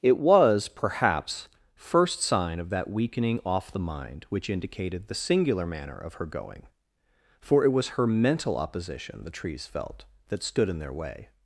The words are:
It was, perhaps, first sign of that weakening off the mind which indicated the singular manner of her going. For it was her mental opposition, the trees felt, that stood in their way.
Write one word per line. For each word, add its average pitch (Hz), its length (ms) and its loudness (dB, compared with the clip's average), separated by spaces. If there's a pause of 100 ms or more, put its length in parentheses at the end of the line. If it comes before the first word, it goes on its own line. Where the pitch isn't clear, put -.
It 127 160 6
was, 143 500 6
perhaps, - 800 -2 (280)
first - 460 2
sign 85 380 0
of 87 100 -6
that 92 200 -2
weakening 117 560 -2
off 92 260 -2
the - 80 -4
mind 73 500 -6
which 98 200 -4
indicated 92 580 -6
the 95 80 -8
singular 143 500 0
manner 73 320 -8
of - 180 -10
her - 100 -6
going. 50 420 -10 (720)
For 143 260 4
it 135 60 6
was 127 180 0
her 123 180 2
mental 113 500 2
opposition, 76 680 -8
the 85 80 -10
trees 78 340 -8
felt, - 400 -10 (240)
that 104 140 -6
stood 110 260 0
in 85 100 -4
their 71 140 -8
way. 78 360 -10 (160)